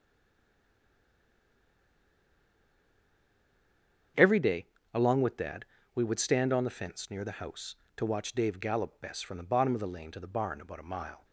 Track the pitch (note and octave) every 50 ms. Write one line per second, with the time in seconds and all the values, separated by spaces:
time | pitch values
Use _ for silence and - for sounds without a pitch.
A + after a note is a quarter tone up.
0 | _ _ _ _ _ _ _ _ _ _ _ _ _ _ _ _ _ _ _ _
1 | _ _ _ _ _ _ _ _ _ _ _ _ _ _ _ _ _ _ _ _
2 | _ _ _ _ _ _ _ _ _ _ _ _ _ _ _ _ _ _ _ _
3 | _ _ _ _ _ _ _ _ _ _ _ _ _ _ _ _ _ _ _ _
4 | _ _ _ F3 F#3 F#3+ G#3+ G3+ C3+ G#2+ F2 E2+ - _ _ _ _ _ - A#2
5 | A#2+ A#2+ B2+ C#3 C3 A#2 - - F2 D2 - - - _ - _ _ _ _ B2
6 | A#2+ G#2+ A2+ - - - C#3 B2+ B2+ C3 C3 B2+ B2 A#2+ - - F#2+ F2 - -
7 | - - G#2 G2 G#2 G#2+ - - F2+ E2 - - - - - _ _ _ _ -
8 | A2 A2 A2 G#2 - - - B2 A2+ A2 F#2 F#2+ G#2 G#2+ A2 A#2 G2+ E2 - _
9 | - - - - - - G2 F2 F2 F2+ B2 B2 C3+ C3+ B2 A2 G#2 F#2 F2+ E2+
10 | D#2+ D#2+ - G2 F2 F2+ F#2+ A#2 G#2+ F#2+ D2+ D2 F2 F2 F2+ D#2 D#2 E2+ F#2 F#2
11 | D#2+ D2+ D2 - _ _